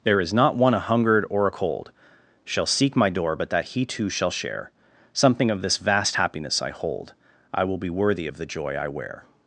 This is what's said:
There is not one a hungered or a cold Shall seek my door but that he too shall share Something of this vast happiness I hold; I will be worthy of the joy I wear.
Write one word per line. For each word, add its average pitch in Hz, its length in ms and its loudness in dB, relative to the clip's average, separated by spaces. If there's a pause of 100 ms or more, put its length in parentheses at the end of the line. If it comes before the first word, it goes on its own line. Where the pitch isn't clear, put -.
There 104 160 4
is 87 140 -2
not 127 220 4
one 123 180 4
a 104 60 2
hungered 113 500 2
or 101 180 2
a 92 40 2
cold 73 420 -4 (540)
Shall 85 220 -2
seek 139 300 0
my 107 120 6
door 85 260 0
but 82 160 -4
that 85 160 0
he 127 180 -4
too 107 240 -4
shall 90 220 -2
share 52 400 -8 (420)
Something 123 380 4
of 98 100 -2
this 92 160 0
vast 101 400 0
happiness 78 480 -2
I 65 80 -4
hold; 71 440 -8 (400)
I 95 100 2
will 95 140 -2
be 90 120 -4
worthy 92 380 0
of 69 120 -8
the 80 80 -6
joy 71 300 -6
I 71 120 -4
wear. 71 380 -10 (220)